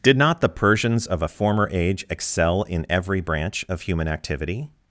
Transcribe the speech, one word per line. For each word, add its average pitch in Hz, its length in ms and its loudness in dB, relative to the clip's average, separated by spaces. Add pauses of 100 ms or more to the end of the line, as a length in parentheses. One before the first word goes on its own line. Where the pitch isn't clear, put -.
Did 139 140 6
not 151 240 2
the 110 80 2
Persians 110 560 2
of 85 160 -2
a 80 60 -2
former 104 440 0
age 92 380 0
excel 85 540 0
in 85 260 -4
every 92 320 0
branch 82 480 -4
of 90 120 -4
human 82 260 -2
activity? 78 640 -6 (200)